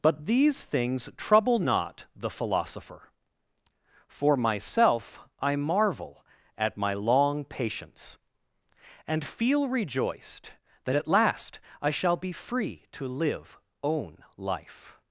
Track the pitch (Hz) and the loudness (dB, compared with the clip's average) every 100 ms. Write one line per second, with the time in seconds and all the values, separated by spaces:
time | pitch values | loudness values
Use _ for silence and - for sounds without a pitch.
0 | 156 151 151 240 294 269 - 135 123 127 | 4 2 0 4 4 2 -2 -2 0 -2
1 | - - - 214 214 233 143 104 85 - | -6 -12 4 6 6 2 2 0 0 -10
2 | - 107 110 - 113 92 80 - - 85 | -20 -8 -8 -4 0 0 0 -10 -14 -18
3 | - _ _ _ _ _ _ _ _ _ | -20 _ _ _ _ _ _ _ _ _
4 | _ - 143 139 113 107 - - 226 117 | _ 0 2 4 2 0 -2 4 4 4
5 | - - - _ 139 143 143 190 214 117 | -4 -20 -20 _ -2 0 0 2 0 -2
6 | 76 71 _ _ _ - 110 104 101 101 | -10 -14 _ _ _ -4 -2 0 0 0
7 | 107 131 143 147 139 - 117 - 82 - | 2 4 2 0 -6 -4 -4 -4 -12 -16
8 | - - _ _ _ _ _ _ - - | -18 -18 _ _ _ _ _ _ -20 -18
9 | - 156 139 - 233 285 277 247 170 131 | -4 -4 -4 -2 0 2 0 -2 -2 0
10 | 107 76 - - - - _ _ - 143 | -2 -4 -12 -14 -16 -20 _ _ -2 -2
11 | 147 196 214 - - - - - 147 - | 4 4 4 0 -12 -18 -20 -4 -2 0
12 | 180 170 185 170 - 247 180 82 _ - | 0 0 -2 -8 -4 -4 -4 -8 _ -10
13 | 131 131 160 87 76 - _ _ 143 160 | -8 -2 -2 -2 -8 -20 _ _ -4 -2
14 | 90 82 - - 98 85 - - - - | -6 -12 -20 -8 -4 -4 -6 -20 -20 -20
15 | _ | _